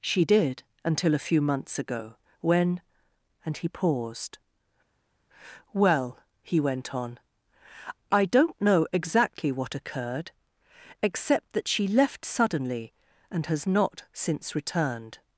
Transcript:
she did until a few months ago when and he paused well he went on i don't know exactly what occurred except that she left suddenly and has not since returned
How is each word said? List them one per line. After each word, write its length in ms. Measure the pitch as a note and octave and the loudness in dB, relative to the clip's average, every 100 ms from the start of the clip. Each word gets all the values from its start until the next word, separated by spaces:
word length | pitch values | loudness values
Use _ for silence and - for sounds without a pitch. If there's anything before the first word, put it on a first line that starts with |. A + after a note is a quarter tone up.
she 240 | - F#3+ | -2 0
did 380 | E3+ G#3+ D3+ B2+ _ _ | 4 4 4 -4 _ _
until 300 | E3 D#3 E3+ | -2 0 2
a 160 | D3+ - | 0 2
few 120 | D#3+ | 2
months 360 | C#3+ C#3 - - | 2 -2 -4 -8
ago 380 | B2+ A#2+ A2 - _ _ | -6 -8 -8 -18 _ _
when 420 | E3 F3 F3 F3+ _ _ _ _ _ _ | 2 4 2 -2 _ _ _ _ _ _
and 100 | E3 D3 | -8 -4
he 120 | E3+ | -6
paused 680 | - F3+ C3+ A#2 A2+ - - _ _ _ _ _ _ _ _ _ - - - _ | -2 0 0 -4 -10 -14 -16 _ _ _ _ _ _ _ _ _ -20 -20 -20 _
well 480 | G3 G3 D3 B2+ - _ _ | 2 4 4 0 -8 _ _
he 180 | - E3+ | 0 0
went 360 | C#3+ C3 - | 2 -2 -4
on 240 | C3 B2 A#2+ _ _ _ _ - - - - _ | -6 -6 -10 _ _ _ _ -20 -18 -16 -18 _
i 140 | G3+ | 2
don't 340 | F#3+ B3 E4 - | 4 4 4 2
know 280 | G#3 F#3 D#3+ | 4 4 4
exactly 600 | F3+ E3 A3 A#3+ - D3 | -2 2 2 2 0 -4
what 220 | C3 B2+ | -2 -4
occurred 560 | C3+ - C3+ A#2+ C3 E3+ _ _ _ _ - - - | -6 -8 -8 -6 -6 -8 _ _ _ _ -20 -20 -4
except 500 | G#3 - - C#4+ _ | -4 -4 0 0 _
that 160 | - - | -6 -2
she 180 | - G3 | -2 2
left 380 | A3 C#4 - | 2 2 -2
suddenly 680 | - - A#3 D#3 C3 A#2+ A2+ _ _ _ _ | -10 -2 0 0 -2 -6 -8 _ _ _ _
and 140 | F3 | -6
has 220 | D#3 D#3 F#3+ | -2 -2 0
not 380 | F#3+ G3 - - | 2 0 -4 -18
since 400 | - - D#3 - | -8 -4 -4 -4
returned 640 | - - F3 D3 A#2 A2+ - _ | -6 -4 -2 -2 -4 -12 -20 _